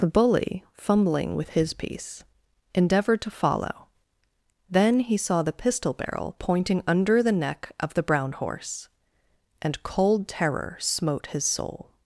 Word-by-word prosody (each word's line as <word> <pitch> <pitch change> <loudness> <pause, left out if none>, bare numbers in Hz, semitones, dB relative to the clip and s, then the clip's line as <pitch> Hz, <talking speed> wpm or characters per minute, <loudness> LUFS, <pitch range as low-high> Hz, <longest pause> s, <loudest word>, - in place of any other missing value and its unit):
The 180 - +4
bully, 215 0 +3
fumbling 200 -7 +1
with 155 - -4
his 160 0 0
piece, - - -9 0.5
endeavored 200 +4 +3
to 220 - -5
follow. - - -2 0.8
Then 210 +7 +5
he 235 -4 0
saw 190 -5 +1
the 155 0 -2
pistol 245 +6 -1
barrel - - -6
pointing 180 +1 +1
under 190 +7 +4
the 235 -1 +3
neck 165 -9 -2
of 155 0 -4
the 170 - +2
brown 150 -4 +1
horse, - - -7 0.7
and 155 -2 -4
cold 195 +1 +2
terror 155 -6 -2
smote 150 -5 -1
his 145 -1 -3
soul. - - -2
185 Hz, 145 wpm, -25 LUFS, 160-215 Hz, 0.8 s, Then